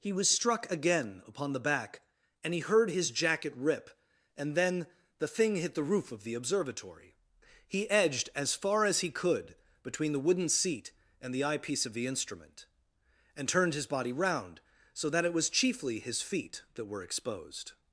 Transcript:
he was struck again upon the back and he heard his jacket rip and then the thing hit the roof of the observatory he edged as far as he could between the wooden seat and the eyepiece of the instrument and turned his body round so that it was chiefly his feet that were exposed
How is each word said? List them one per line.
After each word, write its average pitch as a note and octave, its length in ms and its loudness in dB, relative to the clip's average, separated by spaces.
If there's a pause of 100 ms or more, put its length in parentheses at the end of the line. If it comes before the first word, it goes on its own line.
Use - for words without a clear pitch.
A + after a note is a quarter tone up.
he G3+ 100 -4
was F#3+ 160 2
struck - 440 2
again C#3+ 560 0
upon C#3 260 -6
the C3 60 -2
back C3 420 -2 (420)
and E3+ 120 -2
he E3+ 40 -2
heard G#3+ 300 4
his E3 220 0
jacket D#3 440 0
rip C3 360 -2 (440)
and D3 220 -2
then F3+ 300 2 (320)
the D#3 80 0
thing A3 300 2
hit D#3+ 180 -2
the D#3 80 0
roof E3+ 280 0
of G#2+ 120 -10
the A2+ 100 -4
observatory A#2+ 800 -4 (540)
he G3 220 -4
edged E3+ 440 4
as C#3+ 220 -2
far G#3 280 2
as G3+ 180 4
he E3+ 100 -2
could C3+ 440 0 (280)
between D3+ 280 -2
the C#3 140 0
wooden F3 240 4
seat C#3+ 420 0 (300)
and B2+ 100 -8
the C3 120 -2
eyepiece C#3+ 420 -2
of A#2+ 80 -8
the A#2+ 140 -2
instrument F2+ 580 -6 (680)
and C#3+ 120 -6
turned F3 280 4
his C#3+ 100 -4
body B2+ 260 -2
round B2+ 480 0 (320)
so - 200 -4
that E3+ 140 4
it F3 80 2
was D#3+ 180 2
chiefly C#3 480 0
his A#2 240 -4
feet - 420 -6 (120)
that A2 120 -6
were G2+ 160 -6
exposed F2 720 -8 (200)